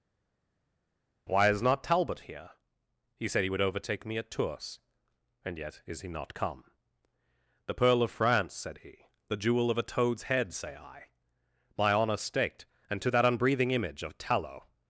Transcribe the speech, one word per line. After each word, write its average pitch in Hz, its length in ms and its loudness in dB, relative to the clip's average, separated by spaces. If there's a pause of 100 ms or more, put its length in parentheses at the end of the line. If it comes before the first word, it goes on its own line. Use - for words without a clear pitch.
(1300)
Why 98 220 6
is 104 120 0
not 131 220 2
Talbot 170 360 0
here? 78 300 -16 (640)
He 113 140 -6
said 104 160 0
he 95 60 0
would 95 180 2
overtake 101 380 -4
me 110 100 -4
at 113 140 -6
Tours, - 500 -6 (640)
and 87 140 -6
yet 76 280 -10
is 82 140 -8
he 95 80 -10
not 78 260 -8
come. 73 300 -4 (1000)
The 98 80 -6
Pearl 123 320 4
of 110 80 0
France, 113 420 2
said - 260 -10
he, - 280 -20 (200)
the 107 100 -4
jewel 120 340 2
of 110 80 0
a 113 40 -4
toad's 120 400 -2
head, 123 300 -2
say 71 220 -10
I. 73 300 -18 (680)
My 104 180 4
honour 107 240 2
staked, - 500 -4 (240)
and 101 100 -4
to 127 100 0
that 120 140 4
unbreathing 123 460 2
image 90 320 -2
of 80 140 -10
tallow! 78 500 -4 (220)